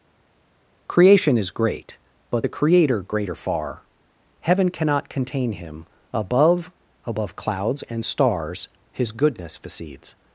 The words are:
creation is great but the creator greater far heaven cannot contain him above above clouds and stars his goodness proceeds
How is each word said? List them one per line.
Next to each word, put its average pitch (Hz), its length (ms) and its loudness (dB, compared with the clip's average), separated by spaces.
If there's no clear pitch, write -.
creation 180 500 6
is 104 140 -2
great - 460 -2
but 117 140 0
the - 80 -2
creator 151 540 2
greater 98 320 -4
far 78 500 -6
heaven 180 280 2
cannot 151 400 -2
contain 127 440 -4
him 85 340 -12
above 135 580 2
above 107 300 -6
clouds 107 480 -4
and 113 220 -6
stars 90 640 -2
his 117 200 -2
goodness 110 460 -2
proceeds - 580 -12